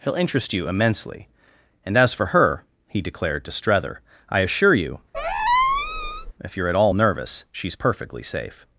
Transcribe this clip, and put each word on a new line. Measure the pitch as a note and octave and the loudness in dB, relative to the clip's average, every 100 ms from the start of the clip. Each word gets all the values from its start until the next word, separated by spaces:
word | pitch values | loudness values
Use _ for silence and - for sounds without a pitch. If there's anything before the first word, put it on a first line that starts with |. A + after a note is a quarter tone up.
He'll | C#3 | -4
interest | D3+ F3+ C3+ - | -2 0 0 -2
you | F#2+ D#2 | -4 -2
immensely; | F#2+ A#2 G#2 - - - _ _ _ _ _ | 2 2 2 -4 -10 -18 _ _ _ _ _
and | F#2+ | 0
as | A2 B2+ | 4 4
for | - G2 | 2 2
her," | F3 A2 C#2+ _ _ _ | 4 2 0 _ _ _
he | G#2 | -6
declared | E2 - E2+ D2 | -6 -6 -4 -4
to | - | -6
Strether, | - - G2 C2 - _ _ _ | -4 0 0 0 -12 _ _ _
"I | G2+ | 0
assure | F#2+ - G3 | 0 2 4
you, | C3 D2 C2+ _ C#5 E5 A5 G#5+ B5 C6+ C6+ C6+ C6+ C6+ - - - | 4 0 -8 _ -8 -6 -2 2 4 4 2 -2 -6 -8 -10 -14 -12
if | - F#2+ | -10 -4
you're | F2 | 0
at | |
all | F2+ G#2+ | 2 2
nervous, | F#2+ A2 D2 A#1+ - - | 4 2 0 -4 -6 -6
she's | - F2+ | -10 -8
perfectly | - B2+ - A#1+ A#1+ | -2 -2 -4 -8 -8
safe." | - D#2 A1+ - _ | -6 -6 -8 -14 _